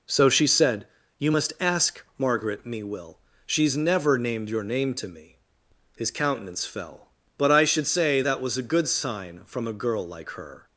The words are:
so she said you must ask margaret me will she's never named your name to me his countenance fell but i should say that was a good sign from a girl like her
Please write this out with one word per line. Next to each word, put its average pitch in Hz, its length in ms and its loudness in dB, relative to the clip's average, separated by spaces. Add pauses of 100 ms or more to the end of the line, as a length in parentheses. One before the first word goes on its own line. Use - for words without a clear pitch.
so 139 240 6
she 147 180 4
said 127 400 2 (320)
you 156 120 0
must 151 300 0
ask 175 440 0 (140)
margaret 117 480 0
me 113 180 -6
will 90 360 -10 (260)
she's 147 320 0
never 151 400 4
named 113 320 -2
your 110 140 -2
name 127 320 -2
to 101 120 -8
me 82 300 -18 (580)
his 113 160 -4
countenance 117 540 -4
fell - 460 -12 (260)
but 143 140 4
i 151 120 8
should 147 240 0
say 147 340 2
that 135 220 0
was 127 160 -4
a 127 60 -2
good 156 240 2
sign 95 580 -6
from 117 220 -4
a 113 60 -4
girl 107 340 -2
like 82 240 -12
her 71 340 -14 (100)